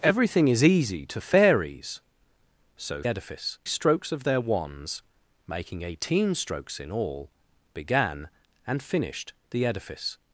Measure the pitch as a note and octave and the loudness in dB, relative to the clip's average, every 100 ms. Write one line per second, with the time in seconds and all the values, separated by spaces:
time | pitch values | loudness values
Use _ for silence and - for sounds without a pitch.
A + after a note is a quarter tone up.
0 | D#3 G#3 A#3 F3+ D3 A#2 D3+ F#3 A#2 E2+ | 4 4 2 4 4 6 6 6 2 -4
1 | C#2 - - F#3 G#3 A#2+ D2+ C#2+ - - | -8 -10 2 6 6 4 0 -8 -14 -16
2 | _ _ _ _ _ _ _ _ - D2 | _ _ _ _ _ _ _ _ -10 -4
3 | A2+ F#2+ - D2 - - - - D#3+ D#3 | -4 -4 -8 -10 -10 -10 -8 0 2 2
4 | - D3+ C#3+ C3 A2+ G2+ D2 C#2+ D2 - | 0 -4 2 2 2 0 -2 -10 -10 -12
5 | _ _ _ _ - F2 F2 F2+ F2 E2 | _ _ _ _ -8 -8 -6 -8 -8 -8
6 | - F3 G#3 F3+ - D2+ - - C#2+ G#2+ | 0 2 2 0 -2 -6 -6 -12 -6 -4
7 | F#2+ C#2+ C2+ _ _ _ _ - D2+ C3 | -4 -6 -12 _ _ _ _ -12 0 0
8 | G#2 D2 D#2 _ _ _ - A2 - F3+ | 0 -4 -14 _ _ _ -6 -6 -2 -2
9 | F2 - - _ _ B2 A#2+ G2 - D#2 | -2 -6 -14 _ _ -2 -2 -2 -8 -10
10 | - - _ | -10 -12 _